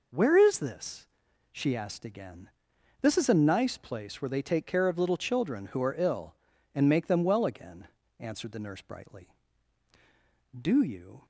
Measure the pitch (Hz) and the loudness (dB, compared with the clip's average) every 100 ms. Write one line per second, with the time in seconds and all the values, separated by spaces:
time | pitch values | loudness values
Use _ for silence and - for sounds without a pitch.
0 | _ 127 240 349 415 - 135 95 - - | _ 0 4 6 6 4 -8 -8 -14 -16
1 | _ _ _ _ _ - 143 120 104 - | _ _ _ _ _ -6 -4 -4 -6 -12
2 | 113 101 95 90 98 _ _ _ _ _ | -14 -14 -16 -16 -20 _ _ _ _ _
3 | 277 349 262 185 147 190 254 - - 113 | 2 4 4 6 6 4 0 -4 -10 -10
4 | 104 - 135 135 - 165 - 185 185 175 | -10 -8 -6 -6 -2 -2 0 0 2 0
5 | 180 175 - 247 196 107 98 135 127 143 | -2 -2 -2 -2 -2 -6 -8 -4 -4 -2
6 | 175 110 80 _ _ _ _ 139 143 156 | -2 -2 -8 _ _ _ _ 2 4 4
7 | - 175 175 214 190 104 87 85 95 _ | 2 0 2 0 -2 -6 -18 -20 -20 _
8 | _ _ 117 107 117 110 104 95 _ 87 | _ _ -12 -10 -10 -10 -10 -12 _ -16
9 | - 98 87 _ _ _ _ _ _ _ | -16 -20 -20 _ _ _ _ _ _ _
10 | _ _ _ _ _ 127 131 269 180 92 | _ _ _ _ _ -6 2 2 2 -4
11 | 90 120 | -14 -20